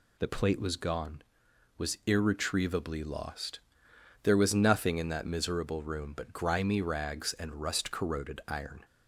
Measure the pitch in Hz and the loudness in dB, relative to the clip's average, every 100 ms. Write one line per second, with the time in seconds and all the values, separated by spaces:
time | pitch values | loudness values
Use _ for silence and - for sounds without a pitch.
0 | _ _ - - 101 95 95 87 87 82 | _ _ -4 2 2 2 -2 -2 -2 -2
1 | 78 80 _ _ _ _ _ - 85 - | -4 -10 _ _ _ _ _ -6 -4 -2
2 | - 104 104 98 - 98 92 87 80 78 | 2 4 4 2 0 0 2 0 -2 -6
3 | 76 71 - - - - _ _ _ - | -4 -6 -6 -8 -12 -12 _ _ _ -20
4 | - - - 101 95 101 107 107 90 82 | -20 -2 4 6 6 6 6 6 4 0
5 | 82 78 - 85 85 87 78 80 76 78 | -2 -2 -2 -2 0 -2 -2 -4 -4 -6
6 | 71 71 - - 85 87 98 101 85 76 | -6 -10 -12 -2 0 2 2 2 2 -2
7 | 73 73 - - 82 73 78 - - - | -2 -4 -6 -6 -8 -6 -4 -2 -4 -4
8 | 87 73 69 73 - 73 71 76 - _ | -2 -2 -4 -10 -8 -8 -8 -14 -20 _